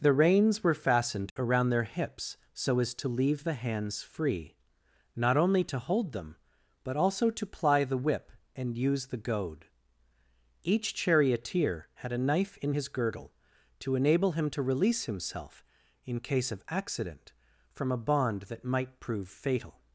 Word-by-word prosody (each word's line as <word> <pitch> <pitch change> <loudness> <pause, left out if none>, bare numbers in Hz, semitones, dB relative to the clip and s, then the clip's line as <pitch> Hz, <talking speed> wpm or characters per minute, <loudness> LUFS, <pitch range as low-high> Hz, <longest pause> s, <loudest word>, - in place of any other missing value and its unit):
The 145 -2 +7
reins 200 +9 +6
were 170 -3 +5
fastened 120 -8 +1
around 125 0 +3
their 120 -1 +3
hips 110 - -5 0.2
so 125 -2 +1
as 120 0 +1
to 130 +2 -4
leave 135 +4 +1
the 165 - -1
hands 110 -5 -3
free, 130 - -3 0.6
not 120 +2 +3
only 180 +5 +5
to 135 - -4
hold 180 - -1
them, 80 -7 -9 0.5
but 130 - -4
also 195 +8 +3
to 225 -1 -4
ply 145 -7 +3
the 135 -1 -1
whip 145 +3 -1 0.2
and 125 -3 -4
use 135 +1 0
the 125 - -5
goad. 100 - -4 1.0
Each 215 +5 +1
charioteer 135 - +2
had 125 -1 -7
a 120 +1 -1
knife 190 +9 +1
in 145 0 -1
his 140 -1 -2
girdle, 120 -5 -3 0.5
to 130 - -1
enable 165 +8 +4
him 155 -2 -1
to 140 - -2
release 185 - +2
himself, 100 -6 -7 0.4
in 120 -2 -4
case 130 0 -1
of 100 - -9
accident, - - -5 0.4
from 130 - -3
a 125 - 0
bond 120 -5 +1
that 115 +1 -10
might 130 0 -2
prove 100 -6 -5
fatal. 130 +2 -4
130 Hz, 160 wpm, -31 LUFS, 120-150 Hz, 1.0 s, The